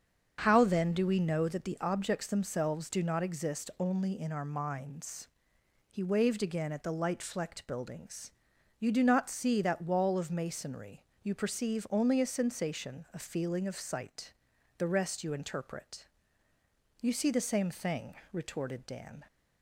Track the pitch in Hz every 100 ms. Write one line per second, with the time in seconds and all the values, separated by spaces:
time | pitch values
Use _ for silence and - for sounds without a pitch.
0 | _ _ _ - 214 220 226 175 170 170
1 | 190 190 165 156 165 180 185 - 175 196
2 | 196 196 - 202 185 180 156 156 160 190
3 | 170 165 185 165 160 147 - - 180 190
4 | 190 190 160 156 143 147 147 135 143 143
5 | - - - _ _ _ _ _ _ -
6 | 185 202 240 214 196 165 151 151 170 165
7 | 170 175 - 185 165 - - 123 120 120
8 | 170 - - _ _ _ _ _ 226 233
9 | 247 247 - - 254 226 180 165 170 180
10 | 190 185 165 170 170 - 147 123 104 -
11 | _ _ 202 196 208 - 233 220 202 208
12 | 240 262 254 - 240 - 160 151 135 131
13 | - 170 - 170 170 175 190 185 - 131
14 | 123 - - _ _ _ _ _ 170 190
15 | 180 - 165 143 156 147 - - - -
16 | - _ _ _ _ _ _ _ _ _
17 | 233 233 294 247 - 214 185 - 180 143
18 | 110 - - 175 - 156 131 127 - 120
19 | - - - _ _ _